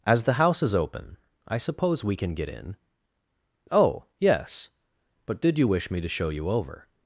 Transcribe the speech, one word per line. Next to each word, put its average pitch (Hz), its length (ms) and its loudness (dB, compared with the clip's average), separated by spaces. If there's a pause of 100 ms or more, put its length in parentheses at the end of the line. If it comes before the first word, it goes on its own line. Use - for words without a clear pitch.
As 117 180 4
the 127 100 2
house 165 300 2
is 110 120 2
open, - 420 -2 (300)
I 113 100 -4
suppose 165 460 -2
we 101 120 0
can 92 200 -4
get 78 140 -6
in?" 69 280 -12 (960)
"Oh, 170 340 2 (120)
yes - 520 0 (580)
but 110 140 -4
did 160 160 2
you 131 100 4
wish 92 240 0
me 90 100 -2
to 85 60 -6
show 82 220 -2
you 78 200 -4
over?" 95 380 -4 (180)